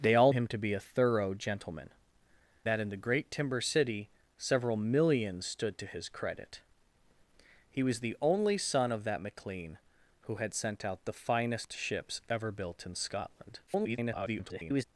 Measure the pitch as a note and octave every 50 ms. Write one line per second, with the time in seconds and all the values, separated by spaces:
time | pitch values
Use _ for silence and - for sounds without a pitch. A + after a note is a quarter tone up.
0 | C3+ A2 A2+ A#2 B2 C#3 C3+ B2 A#2+ A2 - G#2+ G#2+ G#2 G2+ G2 - - - C3
1 | B2+ B2 A#2 G#2+ G2+ F#2+ G2 G#2+ - A2 G#2 G2 - - E2 D2+ C2 - - _
2 | _ _ _ _ _ _ - _ _ _ _ _ _ A2+ A2 A2 G#2+ G#2 G2+ G2
3 | - A#2 B2 D3 - _ - - C#3+ C3+ C3 A#2+ - - - D#3 C#3+ A#2+ A2 G#2
4 | G#2 - _ _ _ _ _ _ - - C#3 B2+ A#2+ A#2+ A2+ G#2+ G#2+ A2+ B2 C#3+
5 | E3 E3 D3 B2 A2 G2+ F2+ F2+ F2+ - - - A#2 G#2+ F#2 - G#2 F#2+ - E2+
6 | - - - - - F2+ E2 - - - - - _ _ _ _ _ _ _ _
7 | _ _ _ _ _ _ _ _ _ - - _ _ _ _ C#3 C3 C3 A#2+ A2+
8 | A#2 A2+ - - C#3 D3+ F3+ G3+ G#3+ G#3 G3+ F#3+ - - - C#3 B2 A#2+ A#2 G#2+
9 | G#2 A2+ G#2 C#2+ F2+ G#2 _ - - G#2 F#2+ F#2 E2+ D#2+ E2+ - _ _ _ _
10 | _ _ _ _ _ - A2 G2+ A2+ G#2 - - - A2 G#2 - - G2+ F#2+ -
11 | _ A2 G#2+ - - - A#2+ A#2 A#2+ A#2+ A#2+ A2 - _ - - - - G#2+ F2+
12 | - - - - _ - A#2 A2+ A2 A2 G2 G2+ F#2+ F2 F2 - - F2+ F2 -
13 | - - - G2+ - - _ _ - - A#2 - _ _ - G3+ G#3+ - B2 A#2
14 | A#2+ A#2 A2 - A#2 A2+ A2 F#2+ F#2+ - F#2+ F#2+ E2+ D#2+ C#3 C#3 B2 _ _